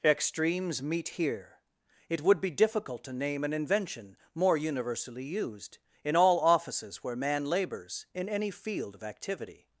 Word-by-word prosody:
Extremes 160 +1 +2
meet 165 +4 -2
here. 165 -4 -3 0.5
It 165 -2 -1
would 200 +5 +6
be 190 - 0
difficult 180 - +1
to 130 - -9
name 140 +2 -2
an 145 +1 -1
invention 155 - -1 0.2
more 180 +1 +4
universally 130 -4 -3
used, 135 - -5 0.3
in 150 +2 0
all 180 0 +8
offices 170 0 +2
where 125 - -4
man 145 +3 0
labors 170 - -3
in 180 +1 -4
any 210 0 -1
field 195 - -6
of 105 - -18
activity. 190 - -7
155 Hz, 155 wpm, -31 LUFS, 130-185 Hz, 0.5 s, all